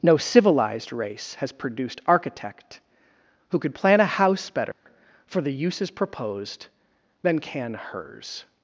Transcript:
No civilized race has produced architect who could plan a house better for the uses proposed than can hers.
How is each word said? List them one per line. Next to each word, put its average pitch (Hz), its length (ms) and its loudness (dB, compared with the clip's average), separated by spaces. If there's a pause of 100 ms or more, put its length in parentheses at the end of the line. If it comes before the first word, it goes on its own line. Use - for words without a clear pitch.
No 165 140 8
civilized 135 720 4
race 107 440 -8
has 135 160 -6
produced 123 560 -8
architect - 720 -2 (720)
who 180 100 0
could 147 160 -4
plan 202 240 6
a 214 60 6
house 190 440 2
better - 420 -6 (360)
for 185 160 -2
the 139 100 -2
uses 170 380 -4
proposed 104 800 -6 (540)
than 165 180 2
can 123 340 -8
hers. 73 720 -14 (180)